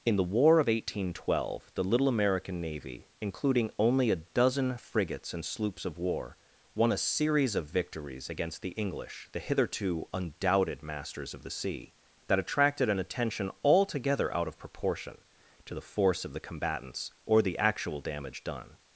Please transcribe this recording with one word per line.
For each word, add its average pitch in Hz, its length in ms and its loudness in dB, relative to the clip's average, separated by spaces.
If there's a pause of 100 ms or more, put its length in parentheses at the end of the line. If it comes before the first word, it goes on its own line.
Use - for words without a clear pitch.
In 107 120 4
the 92 160 2
war 147 260 6
of 151 100 4
eighteen 107 460 -2
twelve 64 640 -2
the 95 80 0
little 117 240 4
American 101 520 0
navy, 73 460 -6 (160)
including 117 560 0
only 123 320 4
a 101 60 4
dozen 127 600 0
frigates 82 540 -4
and 85 140 -6
sloops - 400 -4
of 85 140 -6
war, 80 380 -2 (360)
won 113 180 4
a 104 60 2
series 147 580 0
of 80 140 -2
victories 73 580 -4
against 82 360 -6
the 92 80 -4
English, 80 600 -6
the 104 80 -4
hitherto 104 720 0
undoubted 90 720 0
masters 73 540 -8
of 67 80 -16
the - 80 -10
sea, 71 420 -6 (360)
that 98 100 6
attracted 139 500 2
an 101 80 2
attention 101 540 -2 (120)
altogether 139 680 2
out 85 140 0
of 80 100 -8
proportion - 600 -4 (480)
to - 80 -8
the 73 100 -8
force 95 400 2
of 73 80 -10
the 76 60 -6
combatants 76 720 -6 (160)
or 110 160 6
the 92 160 0
actual 90 420 0
damage 71 420 -8
done. 67 340 -10 (180)